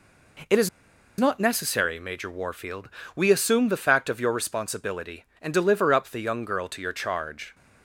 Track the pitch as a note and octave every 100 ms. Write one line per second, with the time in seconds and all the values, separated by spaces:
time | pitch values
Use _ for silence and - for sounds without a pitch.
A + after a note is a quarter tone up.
0 | _ _ _ - - G#3+ G3 _ _ _
1 | _ - C4 - G#3+ A#3 - - F2 E2
2 | F2+ F#2 F#2+ F2+ F2+ - F2+ F#2 G#2 -
3 | - - G3 F#3 - A3+ B3 F#3+ - C3+
4 | - A2+ A#2+ A#2 - A2+ G#2+ G#2+ G2+ F2+
5 | E2 E2+ _ _ D#3 E3 F3+ G#3 E3+ C3+
6 | - A#2+ A2 A#2 A2 G2 F2+ - F2+ -
7 | A2 F2 D#2 D2+ - _ _ _